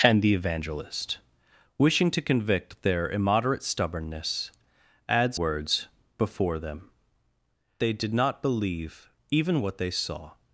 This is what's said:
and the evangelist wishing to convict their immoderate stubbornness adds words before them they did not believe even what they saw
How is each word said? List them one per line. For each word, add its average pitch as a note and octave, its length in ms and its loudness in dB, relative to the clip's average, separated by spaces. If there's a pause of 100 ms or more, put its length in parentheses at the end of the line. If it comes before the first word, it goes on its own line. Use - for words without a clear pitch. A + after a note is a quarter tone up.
and A2 180 6
the G#2 120 4
evangelist D#2+ 840 -4 (580)
wishing D#3+ 340 4
to E3 100 0
convict G#2+ 600 0
their F2 280 2
immoderate G#2+ 540 2
stubbornness D#2+ 880 -4 (560)
adds A#2+ 300 0
words D#2 560 -4 (280)
before F2+ 420 -2
them D#2 320 -10 (880)
they A2+ 120 0
did A2 220 -2
not B2+ 280 0
believe G2 680 -4 (200)
even D#3 320 2
what G2 160 -4
they F2+ 120 -2
saw D2+ 420 -8 (220)